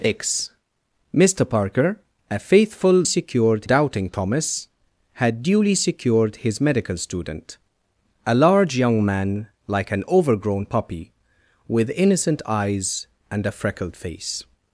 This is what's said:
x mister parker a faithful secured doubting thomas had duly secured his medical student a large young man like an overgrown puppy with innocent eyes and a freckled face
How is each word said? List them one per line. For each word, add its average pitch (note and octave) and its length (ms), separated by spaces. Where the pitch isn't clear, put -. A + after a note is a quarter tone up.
x - 460
mister F3+ 320
parker B2+ 560
a G#2 80
faithful F#3+ 640
secured A2+ 640
doubting B2+ 460
thomas G#2 580
had A#2 280
duly G3+ 320
secured A2+ 640
his G#2+ 220
medical B2+ 380
student E2 600
a A#2 80
large E3 420
young A#2 280
man G2 420
like G2+ 240
an G2 160
overgrown G#2+ 560
puppy F2+ 480
with A2+ 220
innocent F3 560
eyes G2+ 600
and G#2 160
a A2 60
freckled G2 420
face - 480